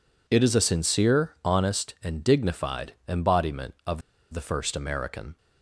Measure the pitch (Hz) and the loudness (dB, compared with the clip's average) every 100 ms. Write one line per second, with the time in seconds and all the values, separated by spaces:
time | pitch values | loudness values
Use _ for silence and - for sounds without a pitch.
0 | _ _ _ 117 123 110 - 85 80 - | _ _ _ 4 4 4 2 0 0 2
1 | 110 139 160 _ 87 92 95 101 - - | 4 4 0 _ 2 2 2 -2 -6 -10
2 | 90 80 98 143 98 - 71 64 64 _ | -8 -2 2 4 2 -2 -6 -6 -10 _
3 | - 90 85 90 78 67 64 _ - 80 | -6 0 2 2 2 -6 -10 _ -6 -6
4 | - _ _ 82 - 73 - 76 71 71 | -8 _ _ -12 -6 -4 -4 -6 -6 -6
5 | 64 - 58 80 _ _ | -6 -10 -14 -18 _ _